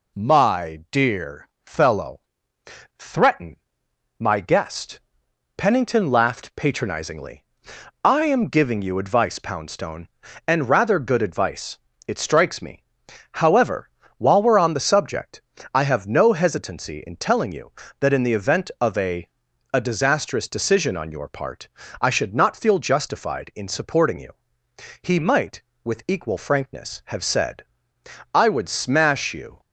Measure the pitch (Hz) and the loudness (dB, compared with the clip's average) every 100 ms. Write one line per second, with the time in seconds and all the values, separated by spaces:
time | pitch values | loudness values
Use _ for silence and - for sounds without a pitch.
0 | _ - 113 151 120 92 85 80 80 139 | _ -6 4 6 6 2 -6 -12 -4 0
1 | 131 98 73 73 - _ _ - 143 101 | 0 0 -6 -12 -20 _ _ 2 2 2
2 | 71 69 _ _ _ _ - - - _ | -4 -14 _ _ _ _ -20 -20 -20 _
3 | - - 254 - 85 - _ _ _ _ | -10 2 2 2 -14 -16 _ _ _ _
4 | _ _ 113 104 90 180 - - - - | _ _ 0 0 2 2 2 -12 -14 -18
5 | _ _ _ _ _ - 190 254 240 226 | _ _ _ _ _ -4 0 0 0 0
6 | 175 123 117 120 - - 151 - 104 80 | 2 2 2 -2 -16 -4 -4 -2 -6 -6
7 | 78 80 67 - _ _ - - - _ | -8 -10 -14 -16 _ _ -20 -20 -20 _
8 | 196 285 311 262 175 151 131 110 95 92 | 2 2 2 0 2 2 2 0 -2 -4
9 | 98 120 104 - - 90 78 - 85 80 | 0 0 0 -4 -10 -10 -10 -10 -10 -10
10 | 90 _ - - - 165 120 156 220 185 | -16 _ -20 -10 -2 0 4 2 4 0
11 | 117 123 104 - 95 - - - _ _ | 2 0 0 0 -2 -2 -14 -16 _ _
12 | - - - 156 175 - 76 - _ _ | -10 -8 2 2 2 -2 -14 -16 _ _
13 | - - _ - 160 180 170 - - _ | -20 -20 _ 0 4 4 2 -2 -10 _
14 | _ _ 120 190 226 214 165 147 - 202 | _ _ 4 4 6 4 4 0 2 2
15 | 147 - - - _ - - 131 139 123 | 2 -8 -10 -20 _ -20 -4 0 2 0
16 | 95 127 226 170 175 107 - 85 - 76 | 2 4 4 4 0 0 -8 -12 -10 -12
17 | - 87 - 233 120 73 - - - _ | -12 -10 -2 0 -2 -8 -12 -20 -20 _
18 | 139 135 123 110 101 175 180 - 120 101 | 2 2 2 0 2 0 -2 -2 -2 0
19 | 95 87 - _ _ _ _ 131 117 107 | -4 -4 -10 _ _ _ _ -2 -2 0
20 | 135 151 - 120 - 104 - 196 147 90 | 0 0 -2 -6 -4 -6 0 2 2 -4
21 | 80 76 71 - 67 62 - _ - - | -8 -10 -12 -10 -10 -10 -20 _ -20 -2
22 | 127 - 101 113 202 - 220 190 127 139 | 0 0 -4 0 0 2 0 0 2 0
23 | - - 82 69 69 - 98 - - 165 | 0 -8 -6 -8 -10 -12 -10 -8 -2 0
24 | 151 82 65 _ _ _ _ - - - | 0 -2 -12 _ _ _ _ -20 -20 -12
25 | - 180 165 262 87 - _ _ 113 113 | -2 0 2 0 -2 -12 _ _ -8 -6
26 | - 185 - 92 - 143 131 - - - | -4 -4 -4 -6 0 -2 -2 -12 -14 -16
27 | - 104 - 123 67 - - _ _ _ | -10 -8 -4 -2 -2 -6 -20 _ _ _
28 | - - - 160 226 143 101 - - 147 | -20 -20 -2 2 2 2 -4 -6 0 2
29 | 156 135 - 82 - - _ | 4 2 -4 -8 -14 -20 _